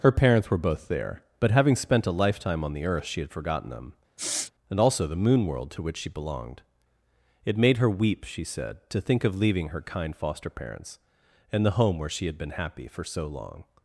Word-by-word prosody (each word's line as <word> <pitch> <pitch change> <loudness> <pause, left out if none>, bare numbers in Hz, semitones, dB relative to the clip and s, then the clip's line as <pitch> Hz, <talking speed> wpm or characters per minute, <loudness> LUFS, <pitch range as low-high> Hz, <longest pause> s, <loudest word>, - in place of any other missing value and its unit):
Her 135 - +9
parents 120 -4 +5
were 95 - +3
both 80 -2 -2
there, - - -4 0.2
but 115 -2 +4
having 140 +3 +7
spent 120 0 +2
a 90 -2 -1
lifetime 100 -5 +1
on 75 -1 -4
the 75 +4 -5
earth 85 -5 -1
she - - -4
had - - -7
forgotten - - -5
them, 60 - -13 0.8
and 95 - -4
also 130 -4 +5
the 80 +2 -6
moon 115 +2 +5
world 65 -5 -5
to - - -9
which 80 0 -5
she - - -6
belonged. 70 -5 -8 0.9
It 105 - 0
made 120 +2 +6
her 125 -1 +5
weep, 105 -1 +1
she - - -8
said, - - -7
to 105 - -1
think 120 +5 +1
of 105 -4 +3
leaving 95 -6 +1
her 80 -1 -7
kind 80 +2 -6
foster 75 - -6
parents, - - -12 0.5
and 105 0 +2
the 105 +3 +2
home 105 -7 +4
where 75 0 -6
she 90 +3 -3
had 80 -2 -5
been 75 -2 -8
happy - - -7
for - - -9
so 80 - -5
long. 70 -3 -11
95 Hz, 220 wpm, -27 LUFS, 80-115 Hz, 0.9 s, Her